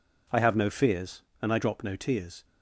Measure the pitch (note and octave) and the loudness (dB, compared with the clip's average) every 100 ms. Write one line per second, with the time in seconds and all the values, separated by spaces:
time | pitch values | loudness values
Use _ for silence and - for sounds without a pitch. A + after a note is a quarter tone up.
0 | _ _ _ A#2+ A#2 G#2+ G#2 - C3 F2+ | _ _ _ 4 4 4 0 2 2 2
1 | F#2 - _ _ G#2+ A2+ A#2 - G2+ F#2+ | -4 -14 _ _ -2 0 0 -2 -8 -6
2 | - A#2 F2 - _ _ | -4 -4 -6 -18 _ _